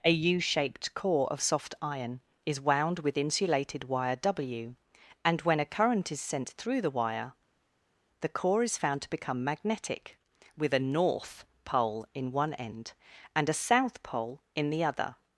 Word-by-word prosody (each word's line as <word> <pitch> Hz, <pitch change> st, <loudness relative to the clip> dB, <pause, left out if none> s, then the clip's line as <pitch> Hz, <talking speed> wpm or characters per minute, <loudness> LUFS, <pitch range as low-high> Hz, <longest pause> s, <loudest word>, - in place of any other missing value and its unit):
A 165 Hz, -, +8 dB
U 170 Hz, +2 st, +5 dB
shaped 150 Hz, -6 st, 0 dB
core 160 Hz, -9 st, +2 dB
of 145 Hz, -2 st, -3 dB
soft 150 Hz, -4 st, +1 dB
iron 130 Hz, -4 st, -5 dB, 0.2 s
is 150 Hz, -3 st, -2 dB
wound 150 Hz, +4 st, +3 dB
with 145 Hz, -1 st, -1 dB
insulated 145 Hz, -2 st, +1 dB
wire 130 Hz, -1 st, +1 dB
W, 125 Hz, -7 st, -3 dB, 0.5 s
and 165 Hz, -1 st, +4 dB
when 165 Hz, -2 st, +4 dB
a 150 Hz, -, +2 dB
current 210 Hz, 0 st, +2 dB
is 145 Hz, -, -4 dB
sent 135 Hz, -5 st, -3 dB
through 255 Hz, +3 st, -2 dB
the 150 Hz, -, -1 dB
wire, 115 Hz, -1 st, -1 dB, 0.9 s
the 160 Hz, -, -1 dB
core 190 Hz, +8 st, +3 dB
is 235 Hz, -, +1 dB
found 140 Hz, -3 st, 0 dB
to -, -, -8 dB
become 130 Hz, -6 st, -3 dB
magnetic 155 Hz, +10 st, -3 dB, 0.4 s
with 150 Hz, -2 st, 0 dB
a 135 Hz, -, +5 dB
"north" 155 Hz, +7 st, 0 dB, 0.2 s
pole 110 Hz, -1 st, +1 dB
in 130 Hz, -2 st, -4 dB
one 145 Hz, +2 st, +1 dB
end 115 Hz, -3 st, -10 dB, 0.4 s
and 155 Hz, 0 st, +3 dB
a 155 Hz, -, +1 dB
"south" 245 Hz, 0 st, +4 dB
pole 120 Hz, +3 st, -5 dB, 0.2 s
in 150 Hz, -1 st, +1 dB
the 155 Hz, +2 st, 0 dB
other. 150 Hz, -5 st, -1 dB
150 Hz, 170 wpm, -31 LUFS, 130-165 Hz, 0.9 s, A